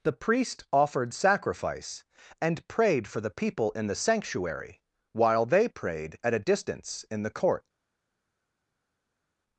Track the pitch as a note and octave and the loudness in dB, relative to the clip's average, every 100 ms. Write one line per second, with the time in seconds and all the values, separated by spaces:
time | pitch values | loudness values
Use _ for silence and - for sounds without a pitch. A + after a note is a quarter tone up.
0 | D#3+ C3+ - A#3+ B3 - - C#3 D3 C#3 | -2 -2 0 2 0 -6 0 2 4 2
1 | A#2+ - F#3+ G3 A#2 F2 E2+ C#2+ - - | -4 2 2 4 0 -2 -4 -6 -10 -16
2 | _ _ - - D#3+ D#3+ - - A3+ C#3+ | _ _ -20 -4 -2 -2 -4 2 4 2
3 | G#2 A#2 G#2+ - G#3+ - G#2+ A2+ G#2+ - | -2 -6 -6 -4 -4 0 -2 0 -4 -2
4 | - A3+ - A2 F2 C#2 - - _ _ | 0 0 -2 -4 -4 -6 -12 -18 _ _
5 | _ A2 A2+ A2+ A#2 F3+ A#3 - G2 D#2+ | _ 2 4 4 4 4 2 -2 -6 -4
6 | D#2 - A#2+ A2+ G#2+ G3 - D2+ - - | -8 -4 0 0 0 0 -2 -8 -10 -14
7 | - G#2+ G#2+ - F3+ G2+ _ _ _ _ | -8 -6 -6 -2 0 0 _ _ _ _
8 | _ _ _ _ _ _ _ _ _ _ | _ _ _ _ _ _ _ _ _ _
9 | _ _ _ _ _ | _ _ _ _ _